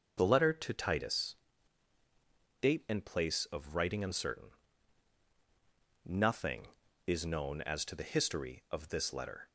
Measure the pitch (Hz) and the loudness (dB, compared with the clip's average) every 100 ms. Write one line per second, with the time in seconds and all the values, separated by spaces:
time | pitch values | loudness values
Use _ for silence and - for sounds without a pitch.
0 | _ - 92 131 160 160 - 113 - 78 | _ 2 6 6 4 2 -6 -2 0 0
1 | - - - - _ _ _ _ _ _ | 0 -4 -4 -10 _ _ _ _ _ _
2 | _ _ _ _ _ _ 131 156 - 107 | _ _ _ _ _ _ 4 4 0 -4
3 | - 90 82 - - 76 73 82 87 104 | -2 0 0 0 -4 -6 -4 0 2 2
4 | 95 87 71 - - - _ _ _ _ | -2 -2 -4 -6 -12 -20 _ _ _ _
5 | _ _ _ _ _ _ _ _ _ _ | _ _ _ _ _ _ _ _ _ _
6 | - 92 107 - 76 57 - - _ _ | -4 4 4 4 -4 -4 -10 -20 _ _
7 | - 85 82 80 71 73 - 76 - 76 | 0 0 2 0 -2 -4 -4 -4 -4 -6
8 | - - 85 80 65 64 _ 82 78 80 | -2 0 0 -2 -4 -10 _ -8 -4 -4
9 | - 65 62 50 - | -2 -4 -6 -10 -14